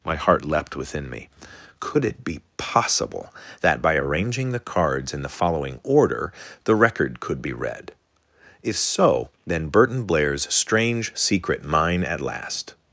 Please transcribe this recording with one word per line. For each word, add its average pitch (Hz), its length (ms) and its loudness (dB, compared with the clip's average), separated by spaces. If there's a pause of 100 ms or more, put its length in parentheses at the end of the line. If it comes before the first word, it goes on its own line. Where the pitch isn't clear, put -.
My 80 120 -2
heart 80 300 2
leapt 76 300 -2
within 71 340 -8
me. 58 200 -12 (500)
Could - 260 0
it - 180 -6
be - 180 -6 (160)
possible - 760 -2 (280)
that 76 200 2
by 80 140 4
arranging 98 560 -2
the 123 80 -4
cards 69 540 0
in 71 100 -6
the 69 60 -6
following 73 540 -2
order 120 500 2 (320)
the 113 100 4
record 104 460 2
could 67 200 -6
be 62 120 -6
read? 60 400 -8 (720)
If 113 140 -2
so, 87 520 2 (180)
then 80 220 -2
Burton 117 340 4
Blair's 76 500 0
strange 117 640 0
secret - 480 0
mine 82 400 2
at 73 180 -4
last! - 540 -8 (180)